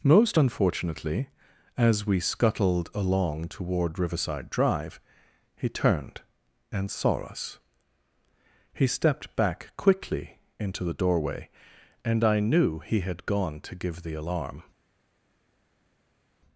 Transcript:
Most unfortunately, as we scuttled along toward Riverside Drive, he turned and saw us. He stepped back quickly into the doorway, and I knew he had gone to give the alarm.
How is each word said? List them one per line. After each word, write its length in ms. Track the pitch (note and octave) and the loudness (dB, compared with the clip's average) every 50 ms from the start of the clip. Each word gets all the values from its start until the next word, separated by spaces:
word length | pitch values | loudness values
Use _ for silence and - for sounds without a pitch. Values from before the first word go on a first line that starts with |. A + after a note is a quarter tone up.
| - | 6
Most 360 | C3+ D3+ G3+ A#3+ G#3+ - | 8 8 8 6 6 4
unfortunately, 920 | E3 C#3+ B2 - - G#2 F2+ - - - E2+ D#2+ - - D#2 D#2 G#2 C3+ - _ _ _ _ _ _ _ _ _ | 2 2 2 2 2 0 2 2 0 -4 -4 -4 -4 -4 -2 -2 -2 -4 -6 _ _ _ _ _ _ _ _ _
as 300 | - A#2+ A#2 A2 G#2 G#2 | 2 4 4 4 2 2
we 140 | G#2 G2 F2+ | 0 0 0
scuttled 680 | - - - _ - A2+ - - G2+ F#2 F2+ F2 E2+ - - | 0 -4 -2 _ 0 0 2 2 2 2 2 0 -2 -4 -4
along 540 | A2 F#2+ F#2 F#2+ F#2+ F#2 E2 D2+ D#2 E2 E2 | -2 0 2 2 2 2 0 -2 -4 -6 -8
toward 500 | - - F#2 F2+ F2+ F2+ F2 E2+ D#2 F#2 | -8 -8 -4 -2 0 0 0 -2 0 -2
Riverside 500 | F2+ E2 F2+ E2+ - - D2+ C#2+ B1 - | -2 -2 -2 -4 -4 -6 -6 -6 -8 -6
Drive, 520 | - - C#3 C3+ F#2+ D2+ D#2 D#2+ - - _ _ _ _ _ _ _ _ _ _ _ | -2 0 0 2 0 -2 -4 -8 -12 -16 _ _ _ _ _ _ _ _ _ _ _
he 100 | _ - | _ -6
turned 540 | A#2+ - - - C3 F#2 D2+ C2+ - - - - _ _ _ _ _ _ _ _ _ | -6 -4 2 2 2 2 2 -2 -10 -16 -18 -20 _ _ _ _ _ _ _ _ _
and 180 | - G2 G2 G2 | -4 -4 -4 -4
saw 280 | - - - B2 E2+ | -6 0 0 2 2
us. 420 | A1+ G1+ - G2 - - - - - _ _ _ _ _ _ _ _ _ _ _ _ _ _ _ _ _ _ _ _ _ _ _ | 2 -2 -8 -10 -12 -12 -12 -14 -18 _ _ _ _ _ _ _ _ _ _ _ _ _ _ _ _ _ _ _ _ _ _ _
He 140 | - C#3 | 0 0
stepped 480 | B2 - - - D#3 C#3 - - - _ | 0 0 2 2 2 2 0 -10 -8 _
back 380 | - A2 F#2 E2+ - - - _ | 0 0 0 -2 -6 -14 -16 _
quickly 640 | - - G3 F#3 F#3+ - - - D2 E2 - - _ _ _ _ - | 2 2 2 2 2 -2 -6 -6 -6 -6 -10 -18 _ _ _ _ -6
into 260 | G#2+ G2 F#2 - F#2+ | -6 -6 -4 -2 -4
the 80 | F2 | -4
doorway, 560 | E2 - F#2+ F2+ F2+ E2+ D2 C#2+ - - D#2+ _ _ - - - - - - _ _ _ _ | -2 0 0 2 2 2 0 -2 -6 -8 -12 _ _ -20 -20 -20 -20 -20 -20 _ _ _ _
and 180 | A2+ A2+ A2+ | -2 0 2
I 180 | A2+ A2 G#2+ G#2+ | 4 4 2 2
knew 400 | G#2 G#2+ C#3 F3 D3 F2+ D#2 E2 | 2 2 2 2 2 2 0 -4
he 200 | - - A2+ G#2 | -4 -2 -2 -2
had 240 | F2 F#2+ F2+ - _ | 0 -2 -6 -6 _
gone 360 | - G#2 G2+ F#2+ E2 D2+ D#2 | -2 0 0 0 -2 -4 -8
to 140 | - - F#2+ | -12 -14 -10
give 280 | F2 F2+ F2+ E2 E2+ | -6 -6 -6 -6 -6
the 100 | E2 E2+ | -8 -8
alarm. 520 | D#2 D#2 D#2 F2 F2+ E2+ C#2+ - - - - _ _ _ _ _ _ _ _ _ _ _ _ _ _ _ _ _ _ _ _ _ _ _ _ _ _ _ _ _ _ _ _ _ _ _ _ _ _ | -8 -6 -4 -4 -4 -4 -4 -6 -10 -14 -18 _ _ _ _ _ _ _ _ _ _ _ _ _ _ _ _ _ _ _ _ _ _ _ _ _ _ _ _ _ _ _ _ _ _ _ _ _ _